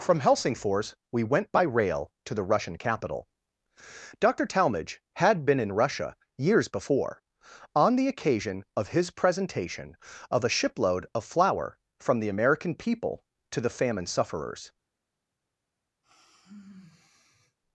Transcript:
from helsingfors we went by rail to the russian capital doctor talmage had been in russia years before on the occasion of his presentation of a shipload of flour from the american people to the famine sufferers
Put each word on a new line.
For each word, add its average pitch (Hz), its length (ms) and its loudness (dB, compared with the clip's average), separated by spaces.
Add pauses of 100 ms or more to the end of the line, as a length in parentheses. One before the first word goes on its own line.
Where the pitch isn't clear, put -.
from 165 200 2
helsingfors 113 720 0 (160)
we 120 120 0
went 139 280 0
by 185 100 4
rail 104 500 0 (140)
to - 80 -8
the 104 80 -2
russian 98 340 0
capital 104 520 -4 (920)
doctor 247 280 2
talmage 120 520 0 (180)
had 175 280 4
been 139 140 4
in 104 140 -2
russia 101 420 0 (240)
years 156 280 4
before - 540 -2 (540)
on 196 220 4
the 262 100 2
occasion 107 580 -2 (100)
of 107 120 0
his 175 240 0
presentation 165 840 -2 (360)
of 120 120 2
a 120 60 0
shipload 92 640 0
of 110 100 -4
flour 143 540 0 (220)
from 123 200 0
the 107 100 0
american 131 440 0
people - 500 -4 (280)
to 143 100 -4
the 117 80 -2
famine 107 380 -2
sufferers - 640 -6 (3000)